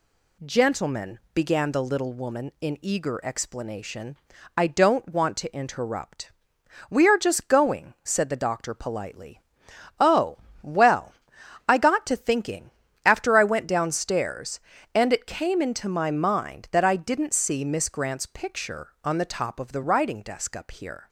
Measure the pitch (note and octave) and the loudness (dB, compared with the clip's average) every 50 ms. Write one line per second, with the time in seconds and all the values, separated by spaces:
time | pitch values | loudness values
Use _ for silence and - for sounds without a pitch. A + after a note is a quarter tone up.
0 | _ _ _ _ _ _ _ _ D#3+ C#3+ - A3+ B3+ C#4 C4 - F#3 D3 C3+ A2+ | _ _ _ _ _ _ _ _ -12 0 2 4 4 4 2 -2 -4 -4 -4 -6
1 | G2 F#2+ A2+ - _ _ _ D#3+ D#3 D#3 E3 D3+ D3 D3 C#3 C#3 C3 B2+ C#3 C3+ | -8 -10 -14 -18 _ _ _ -2 0 2 0 0 0 0 -2 -2 -2 -2 -4 -4
2 | C3 B2+ A#2+ B2 B2+ B2 A#2 A#2 B2+ C#3+ _ _ D#3+ D3+ D3 - - G3 G3 G3 | -4 -6 -8 -8 -10 -8 -8 -8 -10 -10 _ _ -6 -6 -6 -6 -6 -6 -6 -4
3 | D#3 D3+ A#2+ - - C3 C3 - - - - B2 A#2+ A2 G#2+ G2+ G#2 - - A2+ | -4 -4 -6 -4 -6 -8 -6 -6 -8 -8 -8 -10 -8 -8 -10 -10 -10 -12 -12 -10
4 | A2 B2 C#3+ _ _ _ - - - - _ - F3 E3 C#3+ - F#3+ G3+ A#3+ C4 | -10 -12 -14 _ _ _ -20 -20 -20 -6 _ 0 0 0 4 6 6 6 6 2
5 | - - D#3+ E3+ D#3+ D#3 - - - - - C#3+ C3+ C3+ - - B2 A2+ A2 F#2+ | -4 -4 -2 0 0 0 -2 -6 -10 -8 -8 -8 -8 -8 -6 -8 -6 -4 -6 -8
6 | - _ - - - - _ _ _ _ _ _ _ _ - - - _ F#3+ C4 | -8 _ -16 -20 -20 -20 _ _ _ _ _ _ _ _ -20 -20 -16 _ 2 4
7 | E4 G4+ G#4 F#4+ - F4+ E4+ - - _ C4 C#4 D4 B3+ C#3+ E2+ - - - _ | 6 6 6 4 2 0 0 0 2 _ 4 4 4 2 0 -4 -8 -18 -20 _
8 | _ - - - D#3 C3+ C#3+ B2+ C3+ A#2+ A2+ - - B2 A2+ _ - B2+ A2+ G#2+ | _ -4 -2 -2 0 -2 -2 -4 -2 -4 -4 -4 -8 -12 -12 _ -8 -6 -6 -6
9 | G2 E2+ - F#2 F2 D2 - _ _ _ _ _ _ - - - - - _ _ | -8 -10 -14 -16 -18 -20 -20 _ _ _ _ _ _ -20 -20 -20 -20 -20 _ _
10 | B3 D#4+ E4 G#3+ A#2+ E2 D2 _ - - - - - C#3+ D3+ F#3 A#3 A#3+ G#3 F#3 | 4 6 6 4 2 0 -4 _ -20 -20 -20 -18 -14 -4 4 6 6 8 6 4
11 | - - _ _ _ _ _ - - - - - _ - B3 C4 D4+ D4+ F4+ G#4+ | -2 -10 _ _ _ _ _ -20 -20 -20 -20 -4 _ 2 2 6 6 4 4 4
12 | - - C4 - _ - A#3 A#3+ G#3 - G2 F2 D#2+ - _ _ _ _ _ _ | -2 -4 -6 -4 _ -2 -2 -2 -2 -8 -12 -12 -14 -20 _ _ _ _ _ _
13 | _ F3+ G#3+ - - B3 A3 A3 G#3+ G#3 A3 A3+ F3 E3 F#3 F3 E3+ E3 D#3 - | _ 4 4 4 4 4 6 6 6 6 2 -2 0 0 0 0 0 0 -4 -6
14 | - - F#3+ F3 B2 E2 B1 A#1+ - - - - _ _ - - - _ _ G#3 | -4 -2 0 0 0 -2 -6 -10 -10 -12 -12 -14 _ _ -20 -20 -20 _ _ 2
15 | A#3+ B3+ B3 A3+ _ - - - D4+ F4 F#4+ F4+ D4 B3+ A#3 - - G3+ F3+ E3+ | 4 4 2 0 _ -10 -8 -4 -2 0 0 0 0 0 -2 -4 -4 -4 -2 -2
16 | D#3+ D#3 D3+ D3+ D#3+ F#3+ G#3 F3 - - C#3 C#3+ - - - F3 F3 F#3+ F#3+ F3+ | 0 0 0 0 0 0 0 -2 -4 -8 -14 -16 -14 -2 0 2 4 4 2 0
17 | D#3+ - B3+ - G#3 - - - - - D3+ C3+ C#3 C#3+ D3 D#3+ - - - D3+ | -2 -4 -4 -2 -2 -2 -2 -2 -2 -2 -2 -2 -2 -2 -2 -2 -4 -4 -4 -4
18 | C#3 C3 C3 B2+ - - _ - - F#4 - - - - E2 D2+ D2 - _ _ | -4 -4 -4 -6 -10 -12 _ -10 -10 -8 -8 -8 -10 -10 -10 -12 -14 -18 _ _
19 | - D3 D#3 E3 F3 - - - B2+ A#2 - - C3 B2 C3+ C#3 C3 D3+ F#3+ B3 | -4 -2 -2 -2 -2 -4 -4 -6 -6 -6 -6 -10 -12 -8 -8 -6 0 0 2 2
20 | D#4 A3+ C3+ G#2+ G#2 - G2 - - - - - - - - - - E2+ B1 G1+ | 0 -2 -4 -10 -10 -14 -10 -10 -10 -10 -10 -12 -14 -14 -16 -14 -12 -12 -12 -14
21 | - _ | -16 _